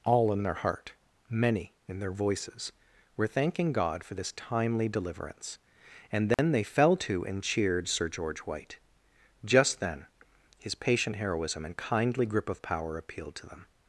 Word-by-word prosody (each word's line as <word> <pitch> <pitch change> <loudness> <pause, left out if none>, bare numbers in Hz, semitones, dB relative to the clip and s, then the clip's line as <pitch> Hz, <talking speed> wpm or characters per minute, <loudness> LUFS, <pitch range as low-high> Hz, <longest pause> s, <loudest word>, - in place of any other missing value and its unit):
All 115 -2 +5
in 100 - -1
their 95 -5 -1
heart, - - -3 0.4
many 115 -4 +1
in 95 0 -8
their 95 -2 -4
voices, 100 0 -2 0.4
were 110 - +1
thanking 165 - +1
God 115 -6 0
for - - -11
this - - -4
timely 115 -1 0
deliverance. 90 -6 -6 0.5
And 105 0 +1
then 135 +7 +4
they 115 -7 +3
fell 150 - +6
to 95 - -2
and 95 +1 -6
cheered 90 -5 +1
Sir 85 -3 +1
George 80 -1 -5
White: - - -9 0.7
just - - +7
then - - -5 0.5
his - - -5
patient 115 -3 +2
heroism 80 -6 -3
and 85 +2 -11
kindly 120 +2 +1
grip 105 -2 -1
of 95 -2 -5
power 80 -2 -4
appealed 80 - -11
to - - -11
them. - - -18
105 Hz, 165 wpm, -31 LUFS, 90-115 Hz, 0.7 s, just